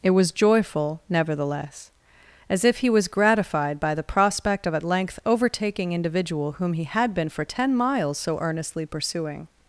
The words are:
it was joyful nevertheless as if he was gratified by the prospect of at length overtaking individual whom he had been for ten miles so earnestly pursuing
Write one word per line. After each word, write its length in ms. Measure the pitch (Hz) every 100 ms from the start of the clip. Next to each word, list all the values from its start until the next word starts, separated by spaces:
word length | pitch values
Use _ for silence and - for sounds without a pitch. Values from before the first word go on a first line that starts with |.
it 60 | 185
was 220 | 185 175
joyful 720 | - 214 220 - 156 147 160 _
nevertheless 840 | 170 160 147 143 147 143 - - _ _ _ - _ _
as 160 | 185
if 120 | 240 247
he 120 | 254
was 180 | 220 180
gratified 720 | - 208 220 190 151 147 147
by 140 | 156
the 100 | 151
prospect 640 | - - 202 - 208 202
of 80 | 180
at 100 | 160
length 360 | 170 180 185 -
overtaking 680 | - 226 240 - 214 202 180
individual 600 | 170 170 170 175 156 147
whom 200 | 143 180
he 120 | 165
had 280 | 156 220 240
been 160 | 175 160
for 160 | -
ten 320 | 151 - 262 254
miles 420 | 247 277 147 147
so 200 | - 156
earnestly 460 | 165 160 156 165 156
pursuing 640 | 151 - 170 156 147 156 _